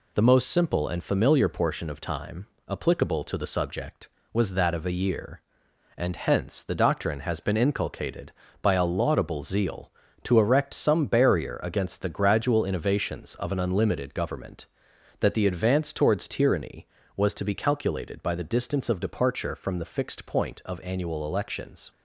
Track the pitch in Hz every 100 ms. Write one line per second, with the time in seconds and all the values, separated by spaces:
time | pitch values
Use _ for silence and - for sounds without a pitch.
0 | _ - 117 127 - 175 175 80 76 87
1 | - 98 117 151 98 - 82 - 80 76
2 | - 71 80 82 101 _ - 95 - 175
3 | 87 80 71 82 76 - 76 - 67 _
4 | - _ _ 113 104 92 87 82 85 90
5 | 95 82 - 87 _ _ _ _ _ -
6 | 90 87 - 123 64 - - 85 117 147
7 | - 71 87 82 - 107 127 - 78 -
8 | 71 69 67 _ - _ 101 92 87 90
9 | 123 143 82 76 73 98 90 - - _
10 | _ _ - 117 107 131 - - - 165
11 | 131 117 131 90 65 62 90 98 92 -
12 | 90 78 101 110 123 110 87 92 95 101
13 | - - - - 87 95 90 92 110 78
14 | 69 - 85 69 57 50 - _ _ _
15 | _ _ 104 110 101 87 110 147 151 -
16 | 135 101 - - 139 87 64 - - _
17 | _ - 101 - 101 95 143 147 98 71
18 | 65 - 90 87 80 120 - 143 - 95
19 | 90 - 127 - 80 69 - 90 82 -
20 | 131 - - 139 76 - - 90 90 92
21 | 85 78 76 92 - - 52 - - _